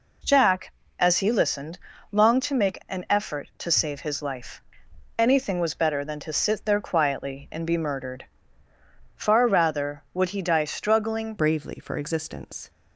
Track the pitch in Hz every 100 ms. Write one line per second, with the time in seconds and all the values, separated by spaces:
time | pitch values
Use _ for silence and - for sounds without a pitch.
0 | _ _ - 277 214 185 - _ _ -
1 | 180 175 196 240 156 - 151 175 - -
2 | - 202 214 254 - 269 196 - - 185
3 | - 208 - 147 - _ 175 - 151 143
4 | 156 143 143 131 - - - - - -
5 | - - 233 269 - 180 165 - 160 143
6 | 143 151 160 147 - 214 - 208 - 170
7 | 147 135 139 139 143 165 165 170 156 139
8 | 131 127 - _ _ _ _ _ - -
9 | - - - 220 240 190 165 151 143 147
10 | _ 180 185 202 175 160 151 - - 220
11 | 214 220 220 214 156 156 143 - - 143
12 | 147 160 - 69 - - - _ _